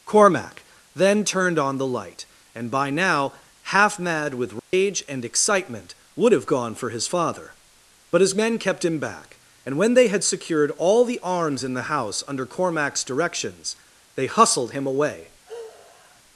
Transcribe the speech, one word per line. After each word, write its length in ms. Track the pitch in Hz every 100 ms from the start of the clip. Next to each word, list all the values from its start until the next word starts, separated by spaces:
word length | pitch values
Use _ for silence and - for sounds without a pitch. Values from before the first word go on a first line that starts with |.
Cormac 580 | - 214 202 143 85 - - - _
then 300 | 135 190 208
turned 360 | 196 190 180 160
on 180 | 139 135
the 100 | 135
light, 380 | 120 90 - - _ _
and 160 | 113 120
by 200 | 135 139
now, 440 | 147 190 151 135 - _ _
half 340 | - 190 208 190
mad 340 | 175 160 147
with 200 | 127 117
rage 500 | 104 _ 185 202 180 -
and 160 | 135
excitement, 720 | 117 - - 196 180 113 90 - _
would 180 | - 233
have 140 | 165 -
gone 280 | 139 117
for 140 | 104 123
his 180 | 117 -
father; 480 | 180 156 101 80 - _ _ _ _ _
but 80 | 175
his 140 | 190
men 240 | 190 226 226
kept 260 | 190 175
him 140 | 170 160
back, 420 | 127 82 - - _ _
and 120 | 127 139
when 180 | 220
they 120 | 247 240
had 160 | 196
secured 500 | - 185 - 156 147 -
all 260 | 165 226
the 160 | 240 247
arms 400 | 180 180 160 131
in 100 | 127
the 160 | 127 120
house 340 | 151 110 - -
under 180 | 139 127
Cormac's 580 | - 185 160 143 -
directions, 720 | - 127 170 - 110 87 - - _ _ _
they 140 | - 131
hustled 460 | - 226 - 117
him 140 | 139 135
away. 460 | 135 147 90 82 _ _ - - - - - _ _ _